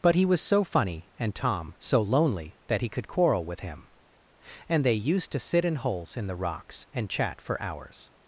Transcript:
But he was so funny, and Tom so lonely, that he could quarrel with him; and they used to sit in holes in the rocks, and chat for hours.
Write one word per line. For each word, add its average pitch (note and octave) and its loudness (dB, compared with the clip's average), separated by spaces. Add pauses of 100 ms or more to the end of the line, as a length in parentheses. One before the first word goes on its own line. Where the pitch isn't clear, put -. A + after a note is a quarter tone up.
But E3+ 4
he F#3 6
was F3+ 4
so G3+ 4
funny, G2 -2
and A2 -2
Tom F2 -2
so - 2
lonely, G#2 0
that G#2 0
he A#2+ -2
could - -6
quarrel B2 2
with E2+ -6
him; E2 -10 (800)
and D#3 2
they B2 4
used C3+ 0
to C3+ -2
sit E3+ 2
in E3 0
holes G2+ -4
in G#2+ -4
the F#2 -4
rocks, F2 -6
and A2+ -4
chat - -2
for - -4
hours. - -10 (160)